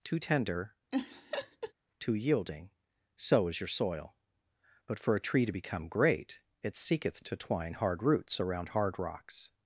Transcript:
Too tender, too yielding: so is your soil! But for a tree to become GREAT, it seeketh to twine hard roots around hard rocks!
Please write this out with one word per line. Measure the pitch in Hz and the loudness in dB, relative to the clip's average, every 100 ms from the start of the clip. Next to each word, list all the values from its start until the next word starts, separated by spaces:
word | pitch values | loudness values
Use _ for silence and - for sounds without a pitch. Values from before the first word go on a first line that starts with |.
Too | - 160 | -2 -4
tender, | - 151 98 87 101 _ _ 262 - - - 587 523 - 440 _ _ _ | 2 2 2 -2 -4 _ _ -4 -4 -14 -8 -8 -8 -12 -12 _ _ _
too | - | -2
yielding: | 107 127 135 85 76 92 _ _ _ _ - | 0 2 2 0 -8 -12 _ _ _ _ -6
so | - 127 87 | 4 6 6
is | 85 | -2
your | 92 | -2
soil! | - 104 80 71 _ _ _ _ _ _ _ - | 0 0 -2 -8 _ _ _ _ _ _ _ -6
But | 107 | -2
for | - | 2
a | 104 | 2
tree | - 139 113 | 4 2 2
to | |
become | 90 - 90 82 | -2 -4 -6 -2
GREAT, | 101 156 - - - _ _ | 2 4 4 -4 -18 _ _
it | 107 - | -4 0
seeketh | - 160 90 - | 2 2 0 -4
to | - - | -8 -8
twine | - 95 82 | -2 -2 -2
hard | 82 101 87 | -2 0 2
roots | 123 135 - - | 2 2 0 -2
around | 92 90 87 | 0 -2 -2
hard | 110 101 90 | 0 0 -2
rocks! | 85 82 - - - _ | -6 -6 -10 -10 -10 _